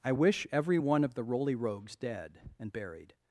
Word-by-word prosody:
I 130 +1 +1
wish 180 +10 +4
every 150 +5 +3
one 150 -2 +4
of 140 -4 0
the 125 - -4
Roly 125 +4 0
Rogues 105 -3 -5
dead 115 -1 -9
and 110 -2 -9
buried 100 -7 -11
125 Hz, 200 wpm, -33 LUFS, 110-145 Hz, -, wish